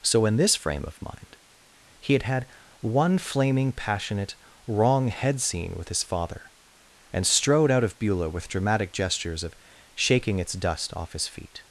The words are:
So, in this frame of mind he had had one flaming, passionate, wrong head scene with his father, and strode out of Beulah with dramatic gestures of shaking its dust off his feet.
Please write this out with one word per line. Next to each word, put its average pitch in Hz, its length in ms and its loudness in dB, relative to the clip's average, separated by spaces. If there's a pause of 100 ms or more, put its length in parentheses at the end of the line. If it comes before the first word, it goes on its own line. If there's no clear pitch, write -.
So, 113 240 4
in 107 120 4
this 185 180 4
frame 73 300 -4
of - 160 -12
mind - 360 -12 (640)
he - 120 2
had 135 100 2
had 127 240 -2 (340)
one 151 380 2
flaming, 135 520 2
passionate, 101 640 -4 (300)
wrong 120 440 2
head 135 300 -2
scene 87 380 -4
with - 120 -10
his - 120 -2
father, - 500 -6 (640)
and 90 140 0
strode 147 420 4
out 131 140 4
of 104 160 -2
Beulah 92 300 0
with 85 180 -6
dramatic 101 440 0
gestures 85 520 -4
of 82 100 -8 (400)
shaking 113 460 2
its 87 140 -4
dust 92 420 -4
off 85 180 -10
his - 140 -6
feet. - 320 -16 (100)